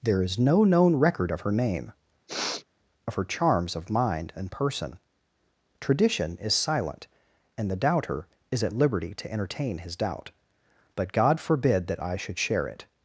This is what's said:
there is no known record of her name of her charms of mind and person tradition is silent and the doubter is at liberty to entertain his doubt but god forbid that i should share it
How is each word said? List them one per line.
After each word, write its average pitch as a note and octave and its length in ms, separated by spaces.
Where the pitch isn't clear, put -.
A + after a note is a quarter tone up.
there F#2+ 200
is F#2 160
no D3+ 240
known F3+ 320
record C3+ 340
of E2 120
her G#2 120
name G#2 400
of - 60
her G2 100
charms F#2 520
of F2+ 120
mind G#2 480
and F#2 160
person F2 460
tradition C#3 580
is G#2+ 140
silent A#2+ 540
and G#2 140
the F#2+ 60
doubter C3 500
is A2+ 140
at F2+ 80
liberty G#2 420
to - 160
entertain G#2 480
his F2 160
doubt - 380
but F#2+ 160
god C#3 280
forbid A#2+ 480
that F#2 140
i F2+ 140
should G2 220
share F2 280
it - 200